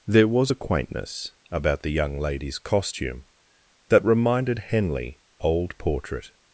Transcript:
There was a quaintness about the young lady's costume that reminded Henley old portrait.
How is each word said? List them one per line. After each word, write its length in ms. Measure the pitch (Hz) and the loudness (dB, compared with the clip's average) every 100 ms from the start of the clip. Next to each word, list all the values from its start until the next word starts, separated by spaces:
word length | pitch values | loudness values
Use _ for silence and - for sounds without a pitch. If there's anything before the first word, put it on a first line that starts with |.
| - | 6
There 200 | 110 110 | 6 6
was 240 | 120 135 | 2 0
a 60 | |
quaintness 760 | - - 85 58 - 50 - - _ _ | -2 -2 -2 -2 -8 -8 -12 -14 _ _
about 320 | 82 76 71 | -2 0 0
the 80 | 78 | -2
young 280 | 76 73 71 | -2 -2 -2
lady's 400 | 73 71 71 - | -4 -4 -6 -10
costume 680 | - 101 - - 64 62 - _ _ _ _ _ _ | -2 -2 -2 -8 -8 -8 -16 _ _ _ _ _ _
that 160 | 110 | 4
reminded 540 | 104 113 117 123 127 117 | 6 4 4 0 -2 -4
Henley 600 | - 113 95 67 60 - _ _ | 0 0 0 -2 -6 -12 _ _
old 360 | 82 82 87 - | 0 0 -2 -4
portrait. 540 | - 71 - 62 - _ _ | -2 -2 -6 -12 -12 _ _